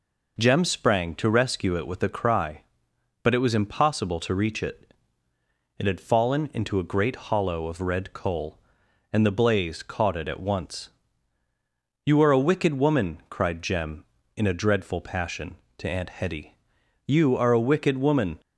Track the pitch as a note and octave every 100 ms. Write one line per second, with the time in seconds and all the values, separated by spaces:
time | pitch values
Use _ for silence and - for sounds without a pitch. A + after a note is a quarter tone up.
0 | _ _ _ - A#2 C#3+ F3 - B2 G2
1 | E2+ D#2 A2+ A2+ B2+ - F#2+ F2 D2+ F2+
2 | F#2+ - A#2+ A2 D#2 D2+ _ _ _ _
3 | _ _ A#2+ B2 C3 A2 G#2 - D3+ -
4 | F#2+ E2 - F#2+ A2 G#2+ E2 - _ _
5 | _ _ _ _ _ _ _ _ G2+ E2+
6 | - A#2 A#2+ C#3+ D3+ A#2 G#2 G2 E2 G2
7 | A2 - - G#2+ F#2+ E2 D#2+ E2 F#2 F2+
8 | F#2+ - G2+ E2 D#2 - _ _ _ _
9 | _ A2 G#2+ G2 A#2 G#2+ E2+ D#2 - -
10 | G#2+ E2 D#2 - F#2+ G2 - - - _
11 | _ _ _ _ _ _ _ _ _ _
12 | - D3 D3+ C3+ C#3+ F#3 F3 C3+ C#3+ D3+
13 | F#2 D#2+ _ - F2+ E2+ - F2+ D#2 D#2
14 | - _ _ - G#2 E2+ G#2 G2+ - F2
15 | - F#2 E2+ - D#2 - _ - E2 F#2
16 | F2+ - F#2 D#2+ - _ _ _ _ _
17 | - D3 D3 B2 A#2+ A#2+ A#2 D3+ D3 C3+
18 | C#3 C#3+ F#2 D#2 _